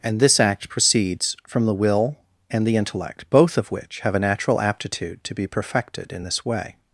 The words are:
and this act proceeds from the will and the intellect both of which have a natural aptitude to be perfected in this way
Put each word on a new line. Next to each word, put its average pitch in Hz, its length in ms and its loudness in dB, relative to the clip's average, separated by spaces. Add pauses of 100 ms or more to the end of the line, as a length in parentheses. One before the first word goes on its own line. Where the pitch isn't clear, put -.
and 110 160 -2
this 135 200 6
act 101 300 2
proceeds - 680 0 (100)
from 117 180 0
the 107 100 2
will 104 420 2 (320)
and 110 160 0
the 113 100 2
intellect 104 540 -4
both 160 280 6
of - 140 -4
which - 300 -10
have 98 140 0
a 98 40 2
natural 101 400 0
aptitude 104 640 -6
to - 120 -10
be 98 120 -4
perfected - 640 -6
in 90 140 -12
this - 220 -6
way 113 300 -6 (180)